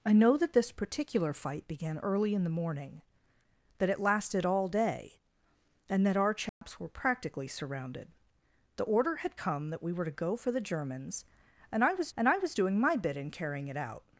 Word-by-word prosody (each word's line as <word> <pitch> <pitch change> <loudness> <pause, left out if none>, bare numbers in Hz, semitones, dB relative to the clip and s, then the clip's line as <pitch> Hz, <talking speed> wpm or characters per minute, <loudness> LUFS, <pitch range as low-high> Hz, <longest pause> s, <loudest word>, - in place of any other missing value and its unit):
I 220 -2 +4
know 225 +4 +9
that 335 +2 +1
this 240 -1 +5
particular 210 - -2
fight 145 0 -7
began 160 -1 -6
early 205 +3 +1
in 195 -3 +1
the 170 - 0
morning, 160 -4 -4 0.8
that 190 -1 +2
it 195 - +1
lasted 205 -2 +2
all 190 +1 +2
day, 215 +4 -1 0.7
and 195 0 +3
that 195 0 +3
our 200 +2 +4
chaps 210 - -8
were - - -8
practically 160 - -2
surrounded. 135 -3 -8 0.7
The - - -1
order 245 +10 +3
had 360 - -5
come 150 +1 -3
that 165 - -7
we 170 - -2
were 175 0 -2
to 160 - -4
go 170 +8 -2
for 245 0 -2
the 260 - 0
Germans, 140 -9 -5 0.4
and 225 +1 +1
I 335 - +6
was 345 -4 -3
and 230 +1 +2
I 360 - +6
was 360 -4 -3
doing 195 0 +2
my 300 +7 +5
bit 165 - -2
in 140 +1 -6
carrying 145 -4 -5
it 140 +1 -8
out. 150 - -7
195 Hz, 205 wpm, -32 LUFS, 155-225 Hz, 0.8 s, know